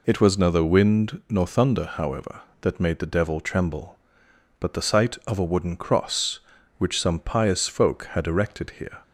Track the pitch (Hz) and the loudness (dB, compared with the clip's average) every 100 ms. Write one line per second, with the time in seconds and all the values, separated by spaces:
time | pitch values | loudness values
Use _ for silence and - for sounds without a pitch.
0 | - 110 104 98 90 85 80 92 104 107 | 0 4 4 4 2 4 4 6 6 4
1 | 107 - _ 101 87 - 131 101 80 - | 0 -6 _ 0 0 2 2 0 -4 -6
2 | 76 67 - - - _ - - 87 82 | -4 -6 -10 -16 -20 _ -4 0 -2 -2
3 | 80 85 80 80 - 92 87 76 - - | -2 0 0 -2 -2 -2 -2 -4 -12 -20
4 | _ _ _ _ _ _ 87 - - 107 | _ _ _ _ _ _ -6 -4 0 2
5 | 117 - - 98 85 87 87 85 - 120 | 2 -4 -6 -4 0 -2 -2 -8 -2 -2
6 | - - - - _ - _ _ 90 - | 0 -6 -6 -8 _ -20 _ _ -4 -2
7 | 92 85 - 117 110 92 - - 101 62 | -2 -2 -2 0 0 0 -4 2 2 0
8 | - 87 80 85 104 - - - - - | -6 -4 -2 -2 -2 -6 -12 -10 -14 -14
9 | _ | _